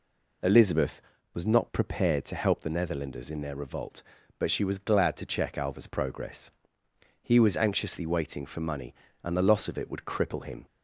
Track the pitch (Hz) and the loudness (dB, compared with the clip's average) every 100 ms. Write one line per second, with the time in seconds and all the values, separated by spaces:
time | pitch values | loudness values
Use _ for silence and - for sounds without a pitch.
0 | _ _ _ _ 92 110 104 80 71 - | _ _ _ _ 6 6 6 4 0 -4
1 | _ _ _ 87 92 113 - - - - | _ _ _ -4 2 2 2 -4 -4 0
2 | 90 73 - 80 98 87 80 85 87 71 | 0 0 -2 -2 0 0 -2 -4 -2 -4
3 | 69 62 71 76 71 71 67 76 57 - | -6 -8 -8 -6 -6 -8 -8 -8 -8 -12
4 | - - _ _ 85 - 98 98 - 104 | -20 -20 _ _ -2 0 0 -2 2 4
5 | 85 - - - 73 - 71 67 - - | 2 0 -4 -2 -2 -2 -4 -6 -6 -4
6 | 67 - 55 - - _ _ _ _ _ | -4 -4 -10 -10 -14 _ _ _ _ _
7 | _ _ - 120 110 92 107 98 101 - | _ _ 4 6 6 4 0 0 -4 -4
8 | 80 85 80 73 69 - 80 73 60 _ | -2 0 -2 -6 -6 -4 -4 -4 -8 _
9 | _ _ - 87 95 107 - 71 - 76 | _ _ -4 2 4 4 2 -4 -6 -8
10 | - - 80 76 - 58 - _ | -8 -4 -2 -4 -8 -12 -14 _